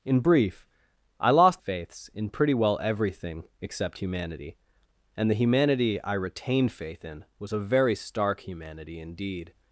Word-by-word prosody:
In 130 -1 +3
brief, 125 - +3 0.5
I - - +3
lost 180 +3 +7
faiths 90 - -9
in 105 +1 -5
pretty 145 +7 +1
well 110 -4 +2
everything 100 -7 -4 0.2
except - - -6
humanity, 85 -6 -7 0.6
and 110 0 0
the 105 +2 0
humanity 125 -3 +2
I 100 - -4
retained 125 +6 -1
faith 80 +2 -12
in 80 -2 -14
was 105 +1 -10
a 105 - -1
very 120 +2 +2
stark 100 0 -3
humanity 80 -2 -13
indeed. 85 +1 -9
100 Hz, 150 wpm, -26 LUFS, 85-120 Hz, 0.6 s, lost